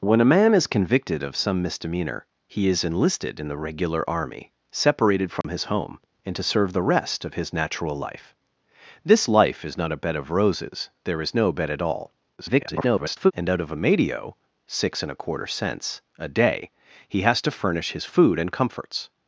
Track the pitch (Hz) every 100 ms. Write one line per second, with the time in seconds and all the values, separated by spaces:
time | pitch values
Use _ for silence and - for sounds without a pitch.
0 | 98 113 120 175 226 208 - 110 87 131
1 | - 78 71 - 104 92 87 - 82 87
2 | 78 55 _ _ _ - 95 90 87 85
3 | 165 - 64 - 76 73 80 78 87 82
4 | - 165 - - - _ _ - 147 147
5 | 110 95 92 - - 85 - 104 - 90
6 | _ _ 95 92 92 113 98 92 98 180
7 | - - 85 87 85 82 78 - 82 71
8 | 67 - - _ _ _ _ _ - -
9 | - 220 - 107 80 - 78 71 82 76
10 | 87 78 69 87 104 85 - - - _
11 | - 82 80 117 104 80 78 73 85 -
12 | - _ _ - - 135 - 82 123 104
13 | - - 190 - 87 90 78 78 110 190
14 | 90 60 - - _ _ _ - 101 -
15 | 73 69 - 76 - - 101 52 - -
16 | _ _ 78 110 117 - - _ _ -
17 | _ 98 104 117 - - 98 85 - 76
18 | - - 151 80 85 - 123 - - -
19 | - _